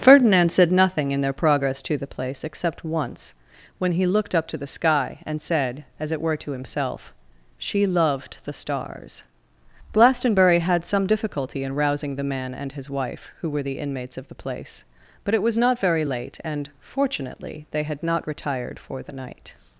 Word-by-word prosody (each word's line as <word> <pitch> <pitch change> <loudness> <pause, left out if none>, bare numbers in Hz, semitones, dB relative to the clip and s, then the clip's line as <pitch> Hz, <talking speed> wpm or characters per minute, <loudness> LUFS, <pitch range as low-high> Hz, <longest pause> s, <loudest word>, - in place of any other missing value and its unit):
Ferdinand 220 -11 +9
said 180 -1 +6
nothing 185 -6 +4
in 140 0 0
their 135 0 0
progress 140 -2 +2
to 150 - 0
the 140 -1 -5
Place 130 0 -4
except 155 +1 -3
once, 160 -1 -3 0.4
when 180 -1 +1
he 180 +2 +2
looked 205 +2 +1
up 165 -2 +2
to 165 - -5
the 140 - -7
sky, 145 -1 +2
and 155 0 -3
said, 145 -3 0 0.2
as 155 +1 -3
it 160 -2 -2
were 160 -1 0
to 145 - -6
himself, 130 -1 -2 0.5
'She 200 0 +1
loved 165 -8 0
the - - -6
stars.' - - -3 0.7
Glastonbury 215 -7 +6
had 175 0 +1
some 200 -1 +3
difficulty 185 - -1
in 135 0 -4
rousing 145 -1 0
the 140 - -4
man 130 -2 -4
and 140 +1 -7
his 140 -1 -9
wife, 135 -2 -5
who 165 - -2
were 145 -1 -2
the 135 -1 -5
inmates 130 -3 -5
of 130 +1 -10
the - - -15
Place; - - -7 0.4
but 200 - +1
it 210 - +2
was 230 0 +3
not 245 +1 +3
very 165 -5 +2
late, 125 -4 -4
and, 145 -3 -4
fortunately, 155 - -4
they 150 - 0
had 150 +1 -6
not 165 -2 -1
retired 140 -4 -4
for 135 - -9
the 145 - -13
night. 130 -2 -11
155 Hz, 190 wpm, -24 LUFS, 140-180 Hz, 0.7 s, Ferdinand